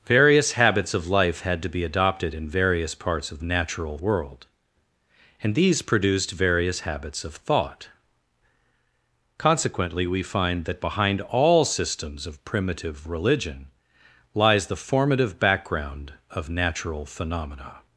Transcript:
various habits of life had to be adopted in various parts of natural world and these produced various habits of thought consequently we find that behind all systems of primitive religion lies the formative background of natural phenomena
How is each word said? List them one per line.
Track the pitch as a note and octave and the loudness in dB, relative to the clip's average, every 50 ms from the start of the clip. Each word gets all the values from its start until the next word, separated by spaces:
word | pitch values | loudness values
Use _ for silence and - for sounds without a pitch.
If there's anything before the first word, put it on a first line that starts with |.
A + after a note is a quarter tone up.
| _ | _
various | - A#2+ B2+ C#3+ D3 D3 D3 C#3 - - | 4 6 6 8 8 6 6 4 2 2
habits | A#2+ A#2+ A2 F#2+ G#2 F#2 - - | 6 6 6 6 4 -2 0 -4
of | F#2+ E2 | -4 -2
life | F2 G2 G2 F#2 F2+ E2+ - | 2 2 4 4 2 0 -2
had | - F#2 F2+ F2 | -2 -4 -4 -2
to | E2+ F2+ | -4 -6
be | E2 F#2 E2+ | -4 -4 -4
adopted | D#2+ D#2 F#2+ F#2 F#2+ F#2+ - - E2 D2 | -2 0 2 2 2 2 0 -6 -6 -6
in | D#2+ D#2+ D2+ | -6 -10 -4
various | D2+ F#2 F#2 F#2 F2+ E2+ E2 D#2 - | 0 0 2 2 2 0 -2 -6 -8
parts | _ - F2+ E2 D#2+ - - | _ -4 -4 -4 -4 -6 -10
of | D#2+ D2 E2+ | -12 -10 -6
natural | E2+ F2 F2 E2 - - - E2 D2+ D2+ | -2 -2 -2 -2 -2 -6 -8 -6 -8 -8
world | D2 F2 G#2 G#2+ F2+ D2+ C#2 C2+ - - _ _ _ _ _ _ _ _ _ _ _ _ _ _ _ _ _ _ _ | -4 -2 0 0 0 -2 -6 -12 -20 -20 _ _ _ _ _ _ _ _ _ _ _ _ _ _ _ _ _ _ _
and | - G#2+ G#2+ | -4 -2 2
these | C#3+ F3+ F#3+ E3 - | 4 4 4 2 0
produced | - - A#2+ G#2 F#2 G2 G2 F#2+ - - | 0 0 2 4 4 4 2 2 0 -4
various | F#2+ D#2+ F#2+ F2+ F2 F2 F2 F2+ F2 - | -2 2 2 4 4 2 2 0 -2 -4
habits | - E2+ D#2 D2 C#2+ D2 - - - | -6 -6 -6 -6 -8 -10 -10 -10 -10
of | D#2+ - | -10 -12
thought | - _ - D3+ B2 D#2+ - - _ - - _ _ _ _ _ _ _ _ _ _ _ _ _ _ _ _ _ _ _ _ _ _ _ _ _ _ _ _ _ | -10 _ 0 0 0 0 -2 -8 _ -20 -20 _ _ _ _ _ _ _ _ _ _ _ _ _ _ _ _ _ _ _ _ _ _ _ _ _ _ _ _ _
consequently | - - D#3 E3 D3 - A#2 - - F2+ F2 D#2+ F2+ F2+ | 0 2 2 2 2 0 -4 -2 -2 -4 -2 -2 -4 -2
we | F2 F#2 F#2+ | -2 -2 -4
find | F2+ - - G2+ F#2 F2 F2 F2 D#2+ | -4 -2 -2 0 0 0 0 -2 -4
that | - F2 - | -6 -6 -4
behind | - E2+ - G#2 G#2 G2 G2 G2 | -6 -6 -2 0 0 0 0 -2
all | G2 - - B2 C#3+ E3 E3+ E3 C#3+ | -4 -2 0 2 4 6 6 4 4
systems | - - - F2 - - - - D2+ C#2+ C#2+ C#2+ | 2 0 -2 -4 -4 -4 -8 -8 -10 -10 -10 -10
of | D#2+ D2+ - _ | -12 -12 -12 _
primitive | - - G#2 F#2+ F#2 F2 - - E2+ D2 C#2+ D2+ | -4 -2 -2 -2 -2 -4 -4 -6 -8 -8 -8 -8
religion | D#2+ E2+ D#2+ F2 A#2 D3+ C#3 - D#2+ C#2 C2+ C2+ C2+ _ _ _ _ _ _ _ _ _ _ _ _ _ | -8 -6 0 2 2 2 2 -2 -8 -10 -10 -16 -20 _ _ _ _ _ _ _ _ _ _ _ _ _
lies | G#2+ G#2+ A2 G#2+ G#2 F#2+ - | 4 6 6 6 4 2 -2
the | G2+ | -6
formative | - - - - C3 C#3 D3 C#3 B2+ C3 G#2+ E2+ - | -8 -2 0 2 2 4 4 4 2 2 0 0 2
background | A2 G2 F#2+ F#2 - - F2 D#2 C#2+ C#2 C#2+ D2 C#2+ C2+ - _ _ _ | 4 4 4 2 0 -4 -6 -4 -4 -8 -10 -12 -12 -14 -16 _ _ _
of | - F#2 D#2+ D#2+ | -8 -8 -6 -4
natural | F2 F2 F2+ E2+ D#2+ - - F2 D#2 D2+ D2 | -2 0 0 0 -2 -4 -6 -6 -6 -8 -10
phenomena | - - - F2+ D#2+ F2 E2+ D#2 D2 C#2 C2+ - - - - _ _ _ | -12 -8 -6 -4 -4 -4 -4 -6 -8 -10 -14 -14 -16 -16 -20 _ _ _